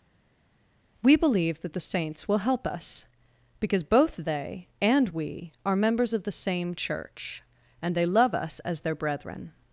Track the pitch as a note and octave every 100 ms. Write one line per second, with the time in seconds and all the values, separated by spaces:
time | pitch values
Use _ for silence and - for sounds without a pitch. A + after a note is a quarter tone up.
0 | _ _ _ _ _ _ _ _ _ _
1 | B3 D#4 D#4+ G#3 E3 D#3+ E3 F3+ - F#3
2 | D#3 D#3 - G3+ G#3 B3+ - E3 - -
3 | - _ _ _ _ _ G#3+ F#3+ D#3 A#3
4 | D#4+ - D#3+ D3 C#3 F#3+ F3+ _ G#3 C#4
5 | A#3 E3 D#3 - E3+ _ G3 F#3+ A3 A#3
6 | A#3+ A3+ F#3 - - F3+ F3 F3 - D#2+
7 | - - - - _ _ _ _ E3+ F3
8 | F3 G3+ B3 - D#3+ - - E3 E3 D#3
9 | D3+ C#3+ - - E3 _ _